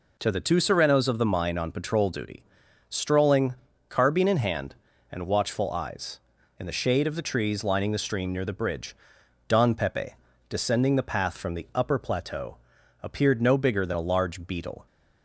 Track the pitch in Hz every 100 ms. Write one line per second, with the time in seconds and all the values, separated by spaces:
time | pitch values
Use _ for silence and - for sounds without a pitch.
0 | _ _ 113 90 - 175 - 185 156 139
1 | 131 117 113 90 87 87 82 87 - 110
2 | 98 82 - - _ _ _ _ _ -
3 | - 147 147 139 131 127 _ _ _ -
4 | 131 165 185 180 104 78 69 - _ _
5 | _ - 87 104 104 - - 87 80 -
6 | - - _ _ _ _ 90 - 131 127
7 | 147 156 - 127 107 104 104 98 101 104
8 | - 101 92 92 95 98 110 71 - -
9 | _ _ _ _ _ 110 120 110 98 -
10 | - - _ _ _ 107 - 117 131 135
11 | 127 104 92 - 90 85 - - 127 139
12 | - 92 - 73 60 - _ _ _ _
13 | - - 139 120 120 135 131 101 90 87
14 | 85 92 92 85 85 87 80 50 - _
15 | _ _